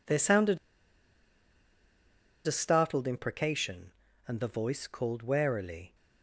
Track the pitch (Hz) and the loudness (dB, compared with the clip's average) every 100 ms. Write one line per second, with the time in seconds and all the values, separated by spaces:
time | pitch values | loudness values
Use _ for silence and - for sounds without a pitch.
0 | - 151 - 202 208 180 _ _ _ _ | 0 0 6 6 6 0 _ _ _ _
1 | _ _ _ _ _ _ _ _ _ _ | _ _ _ _ _ _ _ _ _ _
2 | _ _ _ _ 156 - - 165 160 143 | _ _ _ _ -4 -2 4 4 4 0
3 | 127 123 123 - 156 147 - 90 87 _ | -2 -4 -6 -2 -2 -2 -6 -8 -18 _
4 | _ _ - 117 120 113 113 147 - - | _ _ -8 -4 -4 -2 -2 -4 -8 -4
5 | 120 117 113 143 147 113 90 85 85 _ | -4 -4 -2 0 0 -2 -6 -10 -14 _
6 | _ _ | _ _